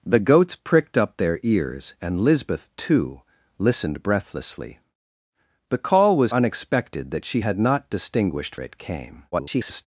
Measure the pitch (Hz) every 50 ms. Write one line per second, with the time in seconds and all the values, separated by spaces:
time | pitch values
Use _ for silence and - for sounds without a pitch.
0 | _ 107 117 117 101 131 143 170 185 180 - _ _ - 170 160 151 _ - 123
1 | 107 - _ - 98 85 85 - - 117 110 92 73 64 64 69 - - - _
2 | 92 87 90 87 104 139 160 139 - - 85 78 _ _ _ - - - 165 123
3 | 73 64 67 67 _ _ _ _ _ _ _ - 95 117 120 - - 80 73 69
4 | _ 98 104 98 - - - 69 65 - - - 64 55 57 _ _ _ _ _
5 | _ _ _ _ _ _ _ _ _ _ _ _ _ _ 127 123 - - 190 190
6 | 196 208 190 147 127 110 117 123 123 110 - - - _ 135 123 113 - - 76
7 | 67 67 76 78 - - - 120 98 110 95 95 110 123 139 139 _ _ - 92
8 | - - - 120 104 90 71 71 69 - - - 65 64 - _ - - 87 73
9 | 62 62 60 62 67 _ 87 85 69 - - 131 - - - - _ _